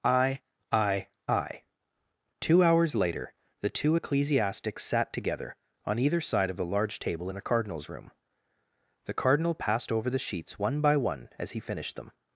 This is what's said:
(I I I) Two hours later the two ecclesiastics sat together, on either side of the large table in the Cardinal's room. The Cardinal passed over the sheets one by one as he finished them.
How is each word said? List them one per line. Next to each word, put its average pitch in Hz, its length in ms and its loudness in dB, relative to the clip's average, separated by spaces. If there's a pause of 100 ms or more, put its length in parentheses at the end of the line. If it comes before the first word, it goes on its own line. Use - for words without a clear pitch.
(I 131 380 2 (300)
I 101 380 2 (180)
I) 101 340 -2 (760)
Two 175 240 6
hours 165 320 4
later 87 400 0 (260)
the 104 80 0
two 151 260 2
ecclesiastics 139 880 0
sat - 300 0
together, 78 460 -4 (280)
on 107 140 0
either 151 220 2
side 98 280 0
of 90 60 -6
the 92 100 -2
large 101 340 -2
table 90 300 -4
in 95 80 -6
the 95 60 -6
Cardinal's 107 480 -2
room. 57 220 -12 (920)
The 104 100 -6
Cardinal 156 400 2
passed - 360 -2
over 113 200 0
the 131 80 -2
sheets - 400 -6
one 131 240 0
by 147 140 4
one 80 420 -2
as - 140 -6
he 110 80 -4
finished - 360 -6
them. 57 140 -12 (240)